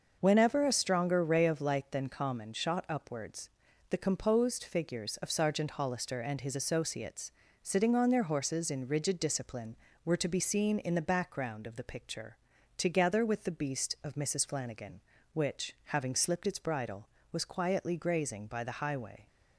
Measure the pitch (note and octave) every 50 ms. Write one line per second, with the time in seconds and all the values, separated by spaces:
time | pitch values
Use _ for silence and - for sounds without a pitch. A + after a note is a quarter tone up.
0 | _ _ _ _ - F#3+ G3+ A3 A3+ A#3 - C#4+ C#4+ C#4 - - - - F#3 F3
1 | F3 F3 F3+ F3+ E3+ D#3 D#3+ E3 E3+ E3 D#3+ C#3+ D3 C#3+ C#3+ C#3 - _ - C#3
2 | C3+ C3 - - C#3+ C3+ B2+ A#2 G#2+ A2 A2+ - - D#3+ E3+ F#3 - - D#3+ D3
3 | _ - B2 A#2 G#2 E2+ - - - - _ _ _ _ _ _ _ _ - -
4 | - G3 F#3+ - - G#3+ A3 A#3 A#3+ B3 A#3+ - - - - F3 D#3 - B2+ A#2
5 | G#2 - - - - - - - D#3+ D3+ D3 - D3+ D3 - - C#3+ C3 B2 A#2+
6 | - - C3 B2 A2+ C3 C#3+ C3+ A#2+ C#3 B2+ C#3 - - E3 D#3+ D#3+ - - A#2
7 | A2 - - - - - _ _ _ _ _ _ _ - - G3 G#3+ A#3 A#3+ A#3+
8 | B3 B3 B3+ B3 G#3+ D3+ D#3 C#3 C3 - D#3+ E3 E3 - D3 C3 C3 A#2+ D3 D#3
9 | D#3 G3 F#3+ E3+ D#3+ D3 - - C3 - - B2 A2+ A2 A#2 - - - _ _
10 | _ E3 F3 F3 - F3 F3 F#3 - - - G3+ G#3 G#3+ G#3+ G#3 - F3+ F3 E3+
11 | D#3 - F#3 F3+ F3 - - C#3+ C3 A#2+ A2 G#2+ A2 A#2 A2+ - - - - B2
12 | - - - A2 A2 A2 - _ _ _ _ _ _ _ _ - - F#3 D#3 F#3
13 | F3+ F3+ F#3 A3 A#3 G#3+ G#3+ - - F#3+ E3 _ D3+ C3+ C3 - - - - _
14 | - D3 - D3 D3 - - C#3+ - - D3 C#3 B2+ A#2+ A2 - G#2+ G2 F#2 F#2
15 | _ _ _ - _ _ _ D#3 D3 C3 - - - - - _ _ - - D3
16 | B2+ C3 B2+ - - - F3 - - G3+ F#3 - - D#3+ D#3+ C#3 A#2+ A2 G2 G2
17 | A2 _ _ _ _ _ - E3+ - - - - F3 F3+ G3 F3+ - E3 F3 D#3+
18 | - F3 E3+ D#3+ D3 A#2 G#2+ G2 G#2 G#2+ B2 A#2 A#2 B2 A#2+ - D3 D3 D3 C3
19 | A2+ G2 G#2 G#2+ - _ _ _ _ _ _